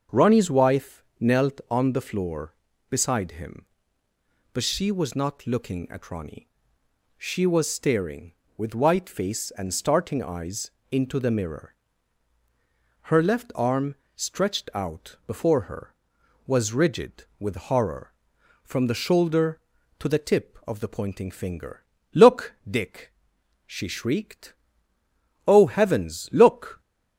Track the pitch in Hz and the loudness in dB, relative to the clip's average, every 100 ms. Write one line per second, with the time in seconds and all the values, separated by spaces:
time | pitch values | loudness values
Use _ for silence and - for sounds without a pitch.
0 | _ 110 185 226 175 131 131 135 - - | _ 4 6 6 4 4 4 2 -2 -20
1 | _ _ 117 127 139 - - 120 131 127 | _ _ 0 2 0 -4 -6 -2 0 -2
2 | - 104 90 78 76 _ _ _ _ 131 | -6 -6 -6 -8 -12 _ _ _ _ -4
3 | - 123 90 78 76 - _ _ _ _ | -2 -4 -6 -10 -16 -16 _ _ _ _
4 | _ _ _ _ _ 165 - - 202 190 | _ _ _ _ _ -6 -4 -2 -2 -2
5 | 151 135 139 - - 120 - 90 - 92 | -2 -2 -4 -6 -4 -4 -4 -8 -8 -14
6 | - 85 76 - _ _ _ _ _ _ | -12 -12 -10 -16 _ _ _ _ _ _
7 | _ _ - - 180 170 151 - 151 113 | _ _ -8 0 2 2 0 -2 0 0
8 | 85 73 85 _ _ - 113 117 147 185 | -2 -10 -18 _ _ -10 -8 0 2 2
9 | 185 - 95 110 - - 95 90 - 156 | -4 -6 -6 -6 -10 -8 -6 -4 0 0
10 | 170 143 76 87 85 101 - _ _ 135 | 0 -6 -6 -8 -10 -10 -14 _ _ -4
11 | 131 143 123 107 90 76 - _ _ _ | -2 -2 -2 -2 -4 -8 -16 _ _ _
12 | _ _ _ _ _ _ _ _ _ _ | _ _ _ _ _ _ _ _ _ _
13 | - 160 170 240 - - 120 131 143 139 | 0 2 2 -2 -4 -2 0 0 -4 -8
14 | _ - - - 196 - - 104 92 78 | _ -12 -10 -4 -4 -4 -8 -8 -8 -10
15 | - - - 107 165 147 - - - _ | -18 -20 -12 -2 0 0 -2 -14 -16 _
16 | _ _ _ _ - 131 107 120 165 110 | _ _ _ _ -2 0 0 0 0 -2
17 | 69 - - _ 104 92 - 131 101 67 | -10 -14 -20 _ -8 -8 -2 0 0 -6
18 | - _ _ _ _ _ _ 135 123 117 | -14 _ _ _ _ _ _ -2 -2 -2
19 | - 175 170 160 160 160 _ _ _ _ | 2 2 2 2 0 -4 _ _ _ _
20 | 147 147 - 190 - - - 107 107 - | -2 -2 0 -2 -2 -16 -12 -8 -8 -6
21 | 101 - 92 - 95 87 71 - _ _ | -6 -6 -10 -8 -8 -8 -12 -16 _ _
22 | _ - 196 - - _ - 101 95 - | _ 8 8 8 -14 _ -6 -4 -4 -14
23 | - _ _ _ _ _ _ - 95 - | -20 _ _ _ _ _ _ -10 -8 -6
24 | 113 175 214 - - _ _ _ _ _ | -2 -2 -4 -20 -20 _ _ _ _ _
25 | _ _ _ _ - 202 170 - 208 131 | _ _ _ _ 6 8 6 2 2 2
26 | 80 80 - 147 220 - - - _ _ | -2 -10 -4 6 6 6 -20 -20 _ _
27 | _ | _